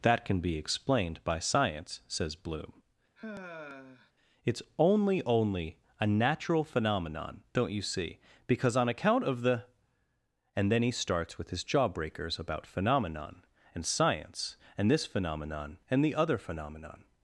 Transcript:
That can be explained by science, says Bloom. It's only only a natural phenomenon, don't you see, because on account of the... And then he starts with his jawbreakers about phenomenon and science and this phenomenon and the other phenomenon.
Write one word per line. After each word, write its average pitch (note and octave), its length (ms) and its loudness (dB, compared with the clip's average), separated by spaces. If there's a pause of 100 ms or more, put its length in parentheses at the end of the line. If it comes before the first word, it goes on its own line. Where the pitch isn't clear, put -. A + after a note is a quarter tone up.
That A#2 240 4
can F#2+ 140 2
be E2+ 180 -2
explained E2+ 640 -2
by E2 160 0
science, F#2 680 -2
says D#2+ 280 -4
Bloom. - 460 -10 (1600)
It's - 180 -4 (160)
only G3 460 4
only G#2 540 2 (200)
a A2 80 2
natural C#3 580 2
phenomenon, F#2+ 800 -2 (100)
don't G#2 200 2
you G2+ 100 -2
see, - 360 -6 (280)
because B2 300 2
on B2 120 4
account G#3+ 360 2
of B2+ 180 -2
the... A#2+ 220 2 (920)
And G2+ 160 2
then A#2 120 4
he B2 80 2
starts E2+ 460 -2
with E2+ 120 -8
his F2+ 140 -6
jawbreakers E2+ 760 -2
about - 280 -8
phenomenon F2+ 760 -2 (280)
and E2 120 -6
science - 720 -2 (200)
and G#2 120 2
this D#3 160 4
phenomenon D2+ 760 -4 (100)
and C3+ 140 2
the D3+ 120 0
other D#3 220 0
phenomenon. D#2 680 -10 (180)